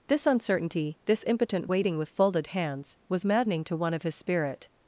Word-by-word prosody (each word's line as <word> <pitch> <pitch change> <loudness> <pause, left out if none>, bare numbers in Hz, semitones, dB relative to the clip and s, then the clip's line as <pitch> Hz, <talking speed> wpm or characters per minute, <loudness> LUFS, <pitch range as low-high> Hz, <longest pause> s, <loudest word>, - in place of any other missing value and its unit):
This 295 +2 +2
uncertainty, 175 - +1
this 215 +1 +2
impotent 230 -7 0
waiting 185 -2 +1
with 155 0 -3
folded 195 -6 +2
hands, 145 -7 -5
was 185 0 -1
maddening 205 -5 +2
to 170 -1 -2
one 165 0 -1
of 165 - -4
his 165 -2 -2
spirit. 160 -7 -2
180 Hz, 185 wpm, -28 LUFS, 160-205 Hz, -, This